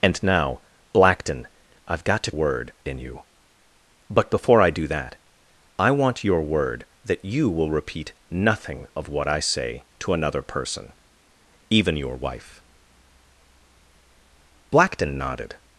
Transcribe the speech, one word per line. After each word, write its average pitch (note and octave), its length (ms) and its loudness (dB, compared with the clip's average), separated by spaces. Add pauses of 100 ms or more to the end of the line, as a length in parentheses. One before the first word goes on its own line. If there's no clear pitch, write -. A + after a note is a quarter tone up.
And F#2+ 200 2
now, E2 380 2 (320)
Blackton, D2+ 540 4 (400)
I've E2+ 160 -4
got G#2 200 0
to - 80 -6
word C#2 420 -2 (160)
in C2+ 120 -8
you. B1 220 -14 (880)
But G#2 200 2
before A#2+ 300 6
I F2+ 100 6
do D#2 180 -4
that C#2+ 280 -6 (640)
I G2+ 120 4
want C3+ 340 0
your F2+ 180 2
word C#2+ 420 -2 (200)
that - 200 -4
you A#2 260 0
will D#2+ 220 0
repeat D2+ 400 -6 (180)
nothing F2+ 640 -2
of D2 140 -8
what C#2+ 180 -2
I D2+ 140 0
say B1 420 -6 (180)
to - 120 -2
another D2 300 -2
person - 500 -10 (760)
even F#2+ 260 4
your C2 200 -6
wife." B1 460 -10 (2000)
Blackton C3+ 460 2
nodded. B1+ 400 -8 (220)